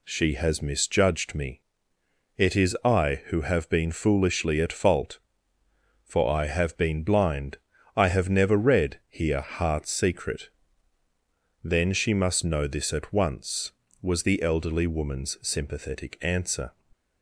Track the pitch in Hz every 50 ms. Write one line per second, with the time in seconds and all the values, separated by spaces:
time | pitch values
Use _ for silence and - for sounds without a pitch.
0 | _ - - - 85 80 69 67 82 80 80 - 76 71 71 - - - - 101
1 | 98 95 85 - - - - - 71 65 64 _ _ _ _ _ _ _ _ _
2 | _ _ _ _ _ _ _ - 98 92 - 101 95 90 - - - 123 117 95
3 | 78 71 69 67 - - - 82 67 - 92 85 78 _ - 82 82 82 82 -
4 | - 110 104 98 95 90 - - - 82 78 78 80 76 - - - 101 85 69
5 | - - - _ _ _ _ _ _ _ _ _ _ _ _ _ _ _ _ _
6 | _ _ - - 62 62 76 76 76 76 71 90 87 80 - - 87 80 78 78
7 | 80 104 104 104 98 85 73 69 71 69 - - _ _ _ _ _ _ _ 113
8 | 101 90 90 98 87 95 95 95 98 98 107 104 107 135 131 101 76 69 - -
9 | _ _ - - 85 76 69 67 - - - - 90 80 76 76 - - - -
10 | 110 92 87 - - - 60 - - - _ _ _ _ _ _ _ _ _ _
11 | _ _ _ _ _ _ _ _ _ _ _ _ - 85 87 85 85 92 95 -
12 | - 110 104 98 92 90 - - - 85 78 76 73 71 71 73 - - 82 76
13 | - - - 104 95 78 65 50 - - - - - - _ _ _ _ _ _
14 | - 92 87 85 - 98 98 - - 82 80 82 80 82 80 82 87 85 80 78
15 | 76 71 69 67 67 - - _ - - - 80 71 69 71 71 - 69 - -
16 | - - - _ - 87 90 90 90 - - - 65 - _ _ _ _ _ _
17 | _ _ _ _